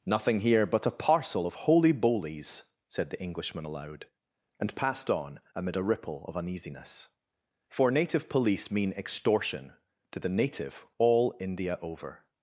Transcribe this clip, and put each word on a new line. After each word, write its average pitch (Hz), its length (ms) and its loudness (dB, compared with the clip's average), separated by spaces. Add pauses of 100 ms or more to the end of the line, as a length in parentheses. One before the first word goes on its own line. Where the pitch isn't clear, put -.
"Nothing 107 340 2
here 110 260 6
but 104 220 2
a 117 40 2
parcel 139 560 0
of 87 100 -4
holy 165 380 6
bolies," 104 760 0 (220)
said 85 220 -4
the - 120 -8
Englishman 85 440 -6
aloud, 76 460 -10 (500)
and 104 160 -4
passed - 340 -2
on 73 300 -2 (160)
amid 90 220 -4
a 95 80 0
ripple 98 420 -2
of 82 100 -8
uneasiness; 85 760 -6 (600)
for 127 220 4
native 156 360 0
police 110 440 2
mean 101 220 0
extortion 98 800 -2 (360)
to - 80 -10
the 90 100 -4
native 95 560 -2 (140)
all 117 400 4
India 92 420 -4
over. 80 440 -10 (200)